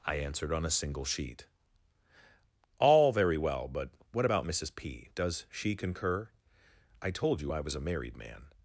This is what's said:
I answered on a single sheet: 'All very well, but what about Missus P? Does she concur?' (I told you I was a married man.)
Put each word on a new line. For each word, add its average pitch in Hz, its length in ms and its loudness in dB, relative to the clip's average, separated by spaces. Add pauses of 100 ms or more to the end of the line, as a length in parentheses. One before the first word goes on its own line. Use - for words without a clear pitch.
I 76 100 -2
answered 73 360 -4
on 80 140 0
a 80 60 0
single 71 340 -2
sheet: 65 400 -6 (1300)
'All 147 340 8
very 90 240 4
well, 69 300 0
but 67 240 -6 (220)
what 120 120 2
about 107 220 2
Missus 87 240 -4
P? - 440 -12
Does 87 360 -2
she 104 260 -4
concur?' 92 560 -4 (720)
(I 98 80 -2
told 131 300 0
you 71 120 -4
I 78 100 -2
was 76 140 -4
a 76 60 -4
married 67 380 -4
man.) 57 340 -16 (120)